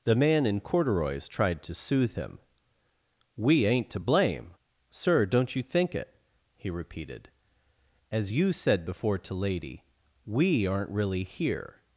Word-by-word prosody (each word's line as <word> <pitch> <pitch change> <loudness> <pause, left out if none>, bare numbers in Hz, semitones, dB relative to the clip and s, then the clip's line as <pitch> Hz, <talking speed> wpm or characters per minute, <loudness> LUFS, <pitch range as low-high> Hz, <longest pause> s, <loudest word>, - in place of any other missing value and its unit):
The 115 - +4
man 150 +3 +5
in 100 -2 0
corduroys 90 - 0
tried 85 -4 0
to 85 - -9
soothe 125 +5 0
him. - - -8 1.0
"We 145 +9 +4
ain't 120 -2 +2
to - - -5
blame, - - +1 0.3
Sir, 105 - +3
don't 125 +5 +2
you 130 - 0
think 175 +8 0
it!" - - -7 0.4
he - - -8
repeated. 80 -3 -10 0.8
"As 105 -1 -2
you 180 - +3
said 90 - +1
before 95 +2 -2
to 95 - -10
lady, 95 -2 -5 0.4
we 125 - +2
aren't 100 +1 -2
really 95 -3 -1
here 95 - -5
105 Hz, 145 wpm, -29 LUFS, 95-130 Hz, 1.0 s, man